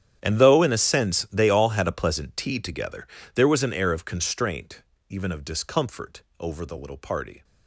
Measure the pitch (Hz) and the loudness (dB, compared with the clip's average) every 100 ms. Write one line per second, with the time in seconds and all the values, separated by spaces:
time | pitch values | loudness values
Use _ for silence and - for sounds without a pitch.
0 | _ _ 101 107 131 147 170 113 - 147 | _ _ -4 6 8 8 4 2 2 2
1 | 107 87 - 98 110 101 113 104 87 - | 0 -2 -2 2 4 4 2 0 -2 0
2 | 85 78 65 - - 131 - 71 50 - | -2 -2 -6 -8 -6 -6 -8 -8 -10 -12
3 | - - - - 139 147 131 80 95 82 | -18 -20 -8 2 4 4 0 0 -2 -2
4 | - 87 - - 113 73 - - _ _ | -4 -6 -4 -2 -4 -4 -12 -20 _ _
5 | _ 95 92 78 73 78 - 160 135 - | _ -8 -6 -6 -8 -8 -4 -4 -4 -8
6 | - - _ _ 85 78 85 - 69 69 | -16 -18 _ _ -10 -8 -10 -10 -12 -16
7 | - 82 55 - _ _ | -8 -8 -8 -16 _ _